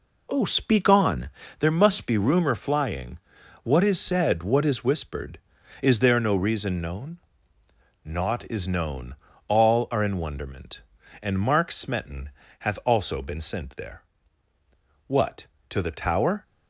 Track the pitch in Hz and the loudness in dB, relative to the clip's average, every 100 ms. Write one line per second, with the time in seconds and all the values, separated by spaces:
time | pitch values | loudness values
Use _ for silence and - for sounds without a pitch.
0 | _ _ - 277 208 - - 214 190 196 | _ _ -4 0 2 2 2 2 6 4
1 | 147 67 62 - - - 156 160 208 - | 4 -2 -8 -14 -20 -2 0 4 4 4
2 | - 110 104 180 160 110 - 147 131 69 | 0 0 2 2 0 -2 -2 -2 -2 -6
3 | 62 - _ _ - - 113 151 202 185 | -10 -14 _ _ -20 -12 2 2 4 2
4 | - 180 147 85 87 135 147 127 120 147 | 2 2 2 0 2 2 2 0 0 0
5 | - - - 87 _ _ _ - 135 110 | -2 -10 -10 -14 _ _ _ -2 2 4
6 | 123 120 113 98 101 110 98 90 82 92 | 4 2 2 0 0 -2 -2 -4 -4 -8
7 | 143 175 _ _ _ _ _ _ _ _ | -10 -16 _ _ _ _ _ _ _ _
8 | 78 85 95 120 - 113 90 90 80 67 | -8 -4 -2 -4 -4 -4 -2 -2 -2 -6
9 | 62 65 _ _ - 107 113 117 123 113 | -10 -14 _ _ 0 4 6 4 0 -2
10 | 104 95 80 71 69 65 - - - _ | 0 -2 -4 -6 -10 -12 -16 -18 -20 _
11 | - - 104 95 107 151 170 - - 120 | -20 -10 -4 -2 2 2 2 -2 -2 -6
12 | - 69 71 - - _ 107 101 - 113 | -6 -12 -12 -16 -20 _ -6 -2 0 0
13 | - 69 69 78 - 95 67 - 55 - | 0 -6 -6 -4 -2 -2 -8 -12 -14 -16
14 | _ _ _ _ _ _ _ _ _ _ | _ _ _ _ _ _ _ _ _ _
15 | _ 135 - - - _ _ 104 85 - | _ 0 0 -6 -18 _ _ -4 -4 -4
16 | 90 85 139 208 _ _ | -2 0 0 -2 _ _